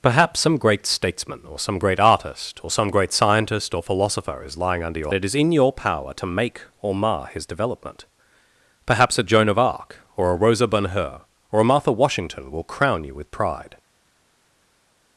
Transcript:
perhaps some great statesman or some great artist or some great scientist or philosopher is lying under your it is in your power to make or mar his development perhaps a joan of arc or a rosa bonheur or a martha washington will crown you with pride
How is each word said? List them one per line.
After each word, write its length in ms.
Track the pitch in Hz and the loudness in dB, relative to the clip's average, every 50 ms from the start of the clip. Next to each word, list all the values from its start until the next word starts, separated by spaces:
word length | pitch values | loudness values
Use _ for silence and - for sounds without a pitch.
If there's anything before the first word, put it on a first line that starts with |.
perhaps 380 | - 139 117 151 220 214 - - | 2 4 4 4 2 2 2 0
some 180 | - 165 160 | 2 2 2
great 300 | 127 - 113 104 101 - | 4 4 2 2 2 -2
statesman 540 | - - - - 92 - - - - - - - | -6 -4 -2 -2 -4 -4 -6 -12 -12 -12 -16 -16
or 120 | 71 73 - | -16 -12 -8
some 180 | - - 101 | -6 -4 -4
great 220 | 90 104 98 92 92 | 0 0 0 2 6
artist 600 | 101 113 107 92 - - 67 - - - - - - | 6 6 6 6 2 -12 -12 -12 -14 -14 -14 -14 -8
or 80 | - | -4
some 180 | - - 107 101 | -2 -2 -2 2
great 240 | 92 101 95 - - | 2 0 0 0 0
scientist 640 | - 117 104 104 110 107 - 107 104 - - - | 2 4 4 4 2 2 0 -4 -6 -4 -4 -6
or 80 | 85 - | -6 -4
philosopher 600 | - 98 92 98 104 - - - - 73 65 - | -2 0 0 0 0 -2 -6 -6 -8 -10 -10 -12
is 140 | 69 73 | -14 -8
lying 260 | 80 90 90 90 87 82 | -4 -2 -2 -2 -2 -4
under 160 | 82 80 80 | -6 -6 -6
your 140 | 78 76 98 | -4 -2 -2
it 120 | 95 92 | -2 -2
is 100 | 98 101 | -2 0
in 160 | 143 147 165 | 2 2 4
your 220 | 170 147 127 131 127 | 4 4 4 2 2
power 400 | - - 107 85 73 67 67 71 | 0 -2 -2 -2 -2 -6 -10 -10
to 120 | - - | -8 -6
make 360 | 92 87 95 120 117 _ - - - _ _ | -4 -2 -2 -4 -4 _ -14 -20 -20 _ _
or 140 | - 104 95 | -6 -4 -2
mar 320 | 98 104 110 101 76 65 | -2 0 -2 -2 -4 -6
his 200 | - - 82 76 | -10 -12 -14 -12
development 600 | - - 82 107 127 113 _ - - - - - _ _ _ _ _ _ _ _ _ _ _ _ _ _ _ _ | -12 -6 -6 -4 -6 -6 _ -12 -18 -18 -18 -20 _ _ _ _ _ _ _ _ _ _ _ _ _ _ _ _
perhaps 320 | - 120 104 123 - - | -2 4 4 4 2 2
a 60 | - 110 | -2 0
joan 260 | 85 113 110 110 107 | 4 4 4 4 4
of 80 | 101 | 4
arc 420 | 107 127 113 71 - - _ - - _ _ _ | 2 2 2 0 -4 -12 _ -20 -20 _ _ _
or 160 | - 92 90 | 0 0 0
a 40 | 90 | 2
rosa 300 | 85 104 113 117 101 123 | 4 4 2 4 2 2
bonheur 540 | 107 107 104 101 90 90 101 85 67 67 73 - _ _ _ _ _ | 0 2 -2 -2 -2 -2 -4 -4 -4 -8 -14 -20 _ _ _ _ _
or 80 | - 107 | 2 2
a 60 | 110 | 4
martha 260 | 120 135 143 - 156 | 4 4 2 2 0
washington 580 | 120 101 135 143 - - 90 78 - - 67 67 | 2 2 2 0 0 -4 -6 -8 -10 -14 -14 -10
will 140 | 71 80 - | -10 -10 -10
crown 400 | - - - 139 135 110 82 78 | -10 -2 0 0 0 0 -2 -4
you 100 | 69 65 | -8 -12
with 160 | 71 73 _ | -14 -14 _
pride 460 | - - 107 90 73 - - - - _ _ _ _ _ _ _ _ _ _ _ _ _ _ _ _ _ _ _ _ _ _ _ _ _ _ _ _ | -6 -4 -2 -2 -2 -6 -12 -18 -20 _ _ _ _ _ _ _ _ _ _ _ _ _ _ _ _ _ _ _ _ _ _ _ _ _ _ _ _